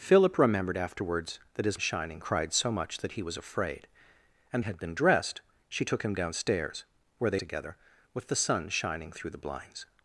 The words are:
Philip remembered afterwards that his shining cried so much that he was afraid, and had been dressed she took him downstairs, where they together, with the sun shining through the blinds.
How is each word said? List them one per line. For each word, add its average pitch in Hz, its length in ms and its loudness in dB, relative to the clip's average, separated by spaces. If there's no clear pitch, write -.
Philip 185 380 6
remembered 98 380 4
afterwards 85 600 -4
that 120 120 -2
his 104 140 0
shining 80 460 -4
cried 80 320 0
so - 180 2
much 90 280 -2
that - 140 -4
he 104 100 -6
was 82 160 -6
afraid, - 480 -4
and 120 100 0
had 107 200 -2
been 82 160 -6
dressed 147 460 2
she - 160 -2
took - 180 0
him 104 100 0
downstairs, 87 720 -2
where 113 120 2
they 95 100 2
together, 78 380 -6
with - 140 -6
the 139 80 0
sun 101 320 0
shining 80 460 -4
through - 180 -8
the 76 60 -12
blinds. - 480 -10